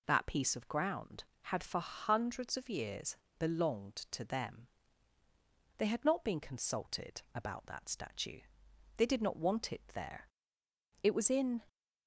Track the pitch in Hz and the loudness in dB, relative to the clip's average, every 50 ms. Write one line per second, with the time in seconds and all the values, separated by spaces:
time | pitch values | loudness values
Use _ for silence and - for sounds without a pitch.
0 | _ - 147 120 - - - 147 131 - - 123 - _ - 151 170 202 170 117 | _ 4 4 4 4 2 -2 0 2 2 0 -2 -4 _ -2 0 0 0 -2 -4
1 | 110 - - - - _ _ _ - - - 180 - - - 175 165 - - - | -8 -10 -14 -14 -16 _ _ _ -4 -2 -2 -2 -2 -2 -2 -2 -2 -4 -10 -6
2 | - - 214 226 233 240 240 - 247 - - 254 254 - 220 147 113 104 95 - | 2 4 4 4 4 0 -2 -4 -4 -2 -2 -4 -2 -2 -2 -2 0 -2 -4 -4
3 | - - - - _ _ _ _ 165 160 170 160 175 156 123 101 98 101 - - | -6 -6 -8 -8 _ _ _ _ 0 2 2 4 2 2 2 -2 -6 -8 -10 -10
4 | - - - - 147 - - 131 120 107 95 107 120 - _ _ _ _ _ _ | -8 -8 -6 -8 -4 -2 -2 -2 -2 -4 -8 -14 -20 -20 _ _ _ _ _ _
5 | _ _ _ _ _ _ _ _ _ _ _ _ _ _ _ - 220 208 226 233 | _ _ _ _ _ _ _ _ _ _ _ _ _ _ _ -2 0 0 0 4
6 | - 294 320 - - 220 180 147 - - 135 120 - - - 110 - - - - | 4 4 4 4 2 -2 -2 -2 -2 -6 -4 -2 -2 0 0 -2 -2 -4 -6 -6
7 | 87 - - - - - _ 123 - 104 95 - - - - - - - - - | -6 -8 -10 -14 -16 -8 _ -6 -4 -4 -6 -6 -8 -10 -10 -8 -6 -6 -6 -6
8 | - - - - - - - - - - - - - - - - - - - - | -6 -10 -6 -6 -6 -6 -8 -12 -18 -20 -20 -20 -20 -20 -20 -20 -20 -18 0 2
9 | 233 240 277 226 220 196 - - 160 180 208 226 - - - - - - - 98 | 2 2 4 2 2 0 0 2 2 2 2 2 -2 -6 -8 -8 -10 -8 -6 -6
10 | 80 - - - - _ _ _ _ _ _ _ _ _ _ _ _ _ _ - | -6 -6 -8 -12 -16 _ _ _ _ _ _ _ _ _ _ _ _ _ _ 2
11 | - 208 214 - 214 - 262 269 269 254 240 233 - - _ _ _ _ _ _ | 2 4 4 6 4 4 4 4 2 2 0 -2 -6 -10 _ _ _ _ _ _
12 | _ | _